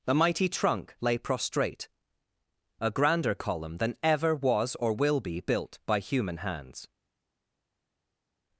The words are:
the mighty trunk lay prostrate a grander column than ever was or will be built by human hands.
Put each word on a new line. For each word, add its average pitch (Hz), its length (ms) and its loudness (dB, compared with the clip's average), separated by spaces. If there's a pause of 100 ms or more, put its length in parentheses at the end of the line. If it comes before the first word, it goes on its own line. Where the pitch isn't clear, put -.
the 135 100 2
mighty 175 340 4
trunk 147 500 -2
lay 120 180 2
prostrate - 720 -2 (920)
a 110 80 0
grander 143 460 2
column 82 420 -4
than 113 240 -2
ever 160 320 2
was 127 460 0
or 117 120 2
will 143 280 2
be 87 200 -4
built 98 460 -2
by 107 140 2
human 98 380 -2
hands. 78 500 -8 (1700)